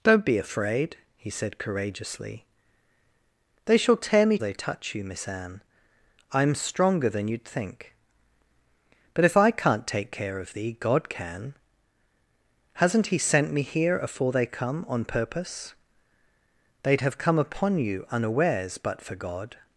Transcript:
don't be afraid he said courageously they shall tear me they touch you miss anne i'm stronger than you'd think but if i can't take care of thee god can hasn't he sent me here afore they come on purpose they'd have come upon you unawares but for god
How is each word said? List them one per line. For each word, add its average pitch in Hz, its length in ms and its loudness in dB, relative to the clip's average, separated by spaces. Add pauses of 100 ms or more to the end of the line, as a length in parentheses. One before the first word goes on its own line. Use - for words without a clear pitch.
don't 220 220 6
be 120 120 4
afraid 110 600 -4 (180)
he - 140 -12
said 104 300 -8
courageously 104 840 -8 (1200)
they 226 120 6
shall 226 200 4
tear 214 280 4
me 214 140 4
they 104 140 -2
touch - 420 -8
you 104 100 -6
miss 95 240 -10
anne 92 340 -10 (720)
i'm 143 220 4
stronger 180 560 2
than 104 180 -2
you'd 113 180 -4
think - 480 -10 (1200)
but 165 120 4
if 170 100 4
i 202 160 8
can't 117 340 0
take 101 260 -4
care 98 280 -6
of 90 140 -12
thee 113 260 -6
god 127 300 0
can 92 460 -10 (1200)
hasn't 196 320 2
he 180 120 0
sent 151 320 2
me 143 120 0
here 165 360 0
afore 127 320 -2
they 127 160 2
come 135 400 -6
on 123 160 -2
purpose - 720 -6 (1080)
they'd 139 180 4
have 131 160 0
come 165 200 2
upon 190 420 0
you 101 300 -2
unawares 113 680 0
but - 240 -6
for 101 160 -12
god 95 400 -8 (200)